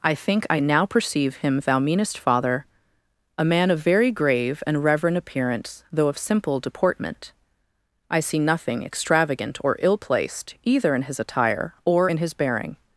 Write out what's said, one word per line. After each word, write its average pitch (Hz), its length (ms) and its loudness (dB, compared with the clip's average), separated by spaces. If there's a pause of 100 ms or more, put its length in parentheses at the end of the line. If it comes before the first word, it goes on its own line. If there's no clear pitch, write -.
"I 156 120 2
think 202 340 -2
I 160 100 2
now 147 280 4
perceive 143 500 0
him 135 220 0
thou 135 180 2
meanest, 160 400 0
father; 123 480 0 (720)
a 165 80 0
man 170 240 4
of 160 120 2
very 202 280 4
grave 139 560 0
and 151 180 0
reverend 151 320 2
appearance, 127 760 -4
though 156 160 2
of 143 100 -2
simple 180 420 -2
deportment. - 760 -4 (760)
I 165 100 0
see 156 200 -2
nothing 151 420 0
extravagant 143 840 -2
or 139 140 2
ill 196 220 2
placed - 640 -4
either 233 320 2
in 131 80 -2
his 135 160 -8
attire 117 640 -2
or 175 280 2
in 170 100 0
his 160 160 -4
bearing." 127 440 -4 (200)